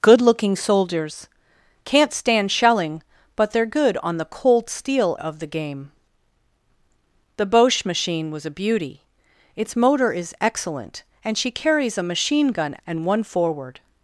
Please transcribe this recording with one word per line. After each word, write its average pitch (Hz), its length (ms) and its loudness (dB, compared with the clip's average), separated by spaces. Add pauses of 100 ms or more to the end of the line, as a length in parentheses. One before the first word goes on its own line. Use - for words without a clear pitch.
Good 220 180 8
looking 226 360 2
soldiers. 175 720 -2 (580)
Can't 294 260 2
stand 214 400 0
shelling 175 520 2 (320)
but 214 160 0
they're 226 140 0
good 233 380 0
on 170 140 -2
the 160 80 -4
cold 240 440 2
steel 240 480 -2
of 156 220 -10
the 156 80 -10
game. 143 440 -8 (1500)
The 208 80 -2
Boche 233 400 4
machine 165 460 -4
was 151 140 -10
a 156 60 -6
beauty. 190 520 -4 (520)
Its 220 200 -6
motor 254 360 2
is 170 280 -8
excellent 156 640 -4 (200)
and 220 140 -4
she 254 140 -4
carries 294 460 -2
a 190 60 -4
machine 277 480 0
gun 151 240 -4 (120)
and 165 200 -6
one 214 160 0
forward. 151 580 -4 (240)